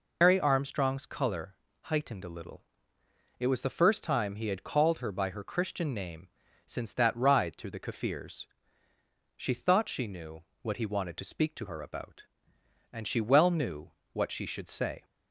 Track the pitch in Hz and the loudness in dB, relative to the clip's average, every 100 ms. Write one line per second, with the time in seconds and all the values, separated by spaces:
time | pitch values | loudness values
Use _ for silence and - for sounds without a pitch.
0 | _ _ 180 185 147 135 139 - 135 135 | _ _ 6 6 4 2 0 0 0 0
1 | - - 131 90 90 _ _ _ - 156 | -8 -2 0 0 -6 _ _ _ -2 -2
2 | - 101 87 85 85 - _ _ _ _ | -2 -8 -8 -8 -10 -14 _ _ _ _
3 | _ _ _ _ 123 127 131 - 175 220 | _ _ _ _ 0 0 -2 4 4 4
4 | - 135 101 98 110 98 - 147 160 165 | 0 0 0 -2 -2 -4 0 2 2 2
5 | 120 95 95 95 - - 185 - 160 113 | -4 -2 -2 -4 -4 -2 -2 -2 -4 -2
6 | 90 80 90 _ _ _ - - 113 - | -6 -8 -16 _ _ _ -8 -4 -4 2
7 | 117 117 131 135 90 - 101 92 - - | 2 4 4 4 2 -4 -10 -6 -8 -4
8 | 110 78 80 - - _ _ _ _ _ | -4 -4 -6 -12 -12 _ _ _ _ _
9 | _ _ _ _ - 120 - 190 226 - | _ _ _ _ -4 -2 2 2 2 -4
10 | 110 92 80 80 _ _ 110 104 107 101 | -6 -6 -10 -12 _ _ -4 -2 -2 -2
11 | 90 82 95 - 151 - 95 80 73 73 | -2 -4 -6 -2 -2 -2 -8 -8 -6 -8
12 | - - - _ _ _ _ _ _ 117 | -8 -16 -20 _ _ _ _ _ _ -8
13 | 107 117 110 139 180 170 113 76 85 _ | -2 -2 6 6 6 2 -2 -4 -10 _
14 | _ 104 101 - 98 - 90 - 110 - | _ -2 -2 -2 -6 -8 -8 -4 -4 -6
15 | _ _ _ | _ _ _